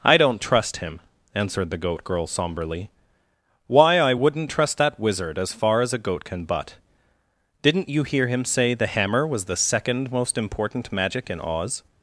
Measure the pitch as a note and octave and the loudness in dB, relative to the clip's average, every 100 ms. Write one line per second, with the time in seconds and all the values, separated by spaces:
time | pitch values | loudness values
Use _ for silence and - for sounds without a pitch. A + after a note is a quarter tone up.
0 | - D#3+ C#3+ A2 - A#2+ - - E2+ D2+ | 6 6 4 2 2 2 2 -8 -10 -10
1 | _ _ _ G2+ G2+ - F2 E2+ F2 E2 | _ _ _ -4 -2 -2 -4 -4 -4 -6
2 | - F2+ D#2+ - F2 E2+ D#2+ E2 G2+ _ | -4 -4 -4 -4 -6 -6 -6 -6 -8 _
3 | _ _ _ _ _ _ - C3 D#3+ F3 | _ _ _ _ _ _ 2 6 6 6
4 | C#3 B2 C#3+ D3 D3+ - D3+ - D3 - | 2 4 2 0 -4 0 0 2 0 2
5 | G#2+ F#2 E2+ E2+ F#2+ - A2 A2+ B2 B2 | -2 0 -4 -4 -6 0 2 2 2 -2
6 | G#2+ F2+ - F2+ E2+ E2 - - _ _ | -2 -4 -6 -10 -4 -4 -4 -16 _ _
7 | _ _ _ _ _ _ C#3 F3+ F3+ D3 | _ _ _ _ _ _ 2 2 0 -2
8 | C#3 C#3 B2 B2 B2 - A#2+ A#2+ A2 A2 | 0 0 2 0 0 2 2 2 0 2
9 | G2 A#2 D#3 B2 F2+ F2+ - A2+ - B2 | 2 2 0 -4 -4 -2 0 0 0 -4
10 | C3 B2 B2 C3 G#2+ - G#2 B2+ - G2 | -2 -2 -2 -4 -4 -4 -4 -4 -4 -2
11 | F#2+ B2+ - E2+ D#2+ E2 G2 - _ _ | -2 -2 -6 -8 -4 -4 -4 -8 _ _